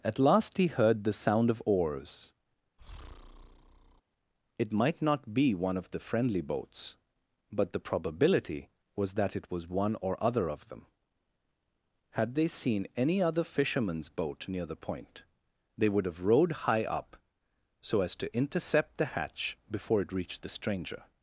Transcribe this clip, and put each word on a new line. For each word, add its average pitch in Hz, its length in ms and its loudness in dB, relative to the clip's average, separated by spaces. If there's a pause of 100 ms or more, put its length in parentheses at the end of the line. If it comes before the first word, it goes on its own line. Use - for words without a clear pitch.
At 110 140 -2
last 160 400 4
he 185 100 4
heard 113 360 4
the 104 100 2
sound 117 360 4
of 113 160 0
oars. 78 640 0 (2250)
It 110 160 -2
might 120 280 2
not 147 320 0
be 131 220 4
one 92 220 -2
of 90 140 -6
the 85 100 -6
friendly 113 400 0
boats; - 560 -8 (520)
but 104 220 -2
the 95 80 -6
probability 87 920 0 (260)
was 98 160 -2
that 101 240 0
it 87 120 -8
was 87 160 -4
one 98 360 -2
or 92 200 -4
other 107 300 2
of - 160 -8
them. 58 200 -16 (1200)
Had 113 240 -2
they 160 140 0
seen 104 480 -2
any 165 260 2
other 165 220 0
fisherman's 101 640 -2
boat 78 400 -4
near 90 160 -4
the 78 100 -8
point, - 480 -10 (540)
they 110 120 4
would 101 180 2
have 87 160 -6
rowed 143 440 4
high 113 160 2
up - 320 -6 (680)
so 104 200 0
as 90 160 -2
to - 200 -6
intercept 147 600 0
the 151 180 -2
hatch - 420 -6 (140)
before 104 300 0
it 85 100 -4
reached 92 320 -6
the 87 60 -6
stranger. - 560 -6 (180)